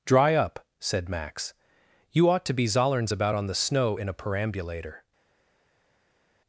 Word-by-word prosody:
"Dry 135 +4 +6
up," 155 - 0
said 90 0 -2
Max. 80 -5 -6 0.6
"You 165 +3 +5
ought 180 +1 +3
to 135 - -1
be 125 -1 +2
zollerns 120 0 +2
about 105 +1 0
on 100 -1 -2
the 95 - -4
snow 125 -7 +2
in 100 - -5
a - - -7
perambulator." 95 -5 -6
105 Hz, 150 wpm, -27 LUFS, 95-130 Hz, 0.6 s, Dry